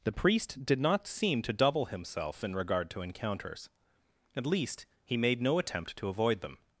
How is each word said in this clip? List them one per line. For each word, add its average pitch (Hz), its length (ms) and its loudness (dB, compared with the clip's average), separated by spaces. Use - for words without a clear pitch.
The 113 80 0
priest 208 540 2
did 135 140 4
not 139 260 2
seem 160 380 0
to 117 100 -2
double 139 320 4
himself 85 580 -6
in 95 120 -4
regard 90 360 0
to 95 100 -8
encounters; 90 680 -6
at 127 120 -4
least, 160 380 -2
he 120 120 0
made 120 240 4
no 139 180 4
attempt - 380 -4
to 104 100 -4
avoid 107 340 2
them. 69 160 -10